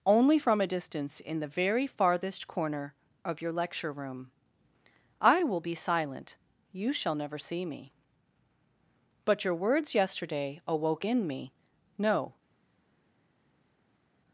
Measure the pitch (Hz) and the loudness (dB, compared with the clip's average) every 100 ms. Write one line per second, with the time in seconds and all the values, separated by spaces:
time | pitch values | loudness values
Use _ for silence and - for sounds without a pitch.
0 | - 220 262 311 247 208 190 180 - 156 | 6 6 8 6 4 2 2 -2 -4 -6
1 | 143 - - 160 147 160 185 226 269 - | -6 -8 -6 -6 -4 -2 0 0 -2 2
2 | 185 175 196 - - - 156 147 143 _ | 4 4 -2 -8 -8 -4 -2 -2 -6 _
3 | _ _ 180 160 165 165 175 - 165 143 | _ _ -6 -4 -4 -2 -4 -4 -6 -6
4 | 139 127 127 _ _ _ _ _ _ _ | -8 -10 -14 _ _ _ _ _ _ _
5 | _ _ 214 330 320 175 165 165 - 170 | _ _ 4 6 2 0 -2 -6 0 0
6 | 151 131 - - _ _ _ 185 220 294 | 0 -6 -12 -20 _ _ _ -6 -2 -2
7 | 175 151 147 147 - 170 180 131 131 _ | -2 -2 -4 -8 -6 -4 -4 -8 -14 _
8 | _ _ _ _ _ _ _ _ _ _ | _ _ _ _ _ _ _ _ _ _
9 | _ _ - 202 190 170 196 294 302 226 | _ _ 0 0 0 0 0 0 0 0
10 | 190 - 170 147 143 151 - 160 156 156 | 0 -2 -6 -4 -4 -6 -4 0 0 0
11 | 202 247 175 135 131 _ _ _ _ - | 0 0 0 -4 -10 _ _ _ _ -2
12 | 208 180 135 - _ _ _ _ _ _ | 0 0 -2 -12 _ _ _ _ _ _
13 | _ _ _ _ _ _ _ _ _ _ | _ _ _ _ _ _ _ _ _ _
14 | _ _ _ | _ _ _